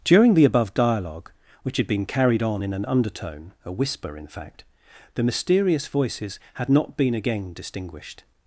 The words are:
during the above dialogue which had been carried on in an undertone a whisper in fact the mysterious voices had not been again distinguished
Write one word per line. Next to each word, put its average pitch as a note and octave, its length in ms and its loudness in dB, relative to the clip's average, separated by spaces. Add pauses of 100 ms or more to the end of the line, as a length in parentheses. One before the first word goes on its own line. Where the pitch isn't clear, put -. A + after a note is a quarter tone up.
during A3 300 6
the D#3+ 120 8
above A2+ 280 2
dialogue G2+ 560 -2 (320)
which - 160 -6
had A#2+ 80 0
been G2+ 220 -2
carried B2 340 2
on G#2+ 220 -2
in G2 100 -4
an G2 140 -4
undertone G2+ 680 -4 (140)
a F#2 60 -8
whisper F#2 440 -6
in D2+ 120 -12
fact - 360 -14 (520)
the A#2+ 80 0
mysterious F3+ 640 0
voices A2+ 520 -4 (140)
had C3 160 -6
not C3+ 280 2
been B2+ 200 0
again G#2 360 -4
distinguished E2+ 720 -12 (240)